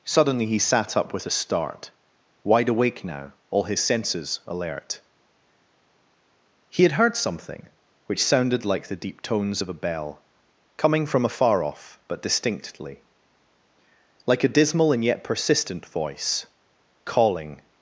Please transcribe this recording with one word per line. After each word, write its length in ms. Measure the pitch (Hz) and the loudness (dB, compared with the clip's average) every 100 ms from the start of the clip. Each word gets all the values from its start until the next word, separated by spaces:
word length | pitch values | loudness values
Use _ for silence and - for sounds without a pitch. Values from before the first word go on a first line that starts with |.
Suddenly 420 | - - 143 127 | 2 4 4 2
he 140 | 110 107 | 0 0
sat 380 | - 120 107 107 | 2 0 0 -2
up 160 | - | -2
with 120 | 95 | -6
a 40 | - | -4
start, 600 | - - 90 78 - - _ _ _ _ _ | -6 -2 -2 -2 -8 -20 _ _ _ _ _
wide 260 | 101 110 120 | 2 4 4
awake 340 | 113 123 120 | 2 0 0
now, 300 | 90 73 69 _ _ | -10 -10 -12 _ _
all 140 | 101 | -2
his 200 | 92 101 | 0 -2
senses 560 | - 117 107 90 73 - - | 0 -2 -2 -6 -6 -8 -6
alert. 540 | 90 85 69 _ - _ _ _ _ _ _ _ _ _ _ _ _ _ _ _ _ _ | -6 -6 -8 _ -14 _ _ _ _ _ _ _ _ _ _ _ _ _ _ _ _ _
He 140 | - | 4
had 100 | 175 | 4
heard 220 | 143 233 | 4 0
something 520 | - - 85 - - - _ _ _ - | 0 -4 -6 -10 -14 -16 _ _ _ -8
which 180 | 98 | -2
sounded 420 | - 135 127 120 101 | 2 2 4 0 0
like 220 | 95 - | -2 -2
the 80 | 92 | -8
deep 260 | 98 - | -8 -10
tones 400 | - 107 101 98 | -4 -2 0 -4
of 80 | 90 | -6
a 60 | |
bell, 480 | 85 90 80 76 73 _ _ _ _ _ - | -4 -4 -4 -6 -10 _ _ _ _ _ -2
coming 300 | 156 156 147 | 2 2 0
from 200 | 131 120 | 0 0
afar 360 | - 123 98 | 2 2 4
off, 380 | 76 - - - _ | 0 -6 -20 -20 _
but 140 | 85 | -6
distinctly, 800 | 98 - 123 98 - - 73 69 _ _ _ _ _ _ _ _ _ _ _ _ - | -4 -2 -2 -6 -10 -14 -14 -14 _ _ _ _ _ _ _ _ _ _ _ _ 0
like 180 | 123 | 2
a 40 | 135 | 4
dismal 440 | 147 151 165 160 | 4 4 4 2
and 120 | 123 | 4
yet 200 | 117 - | 2 0
persistent 600 | - 113 - 143 - 87 | -2 -4 0 0 0 -8
voice, 640 | - 82 78 69 - - - _ _ _ _ _ | -6 -6 -4 -6 -6 -6 -8 _ _ _ _ _
calling. 560 | - - 113 87 76 71 _ _ | -2 2 2 2 -8 -14 _ _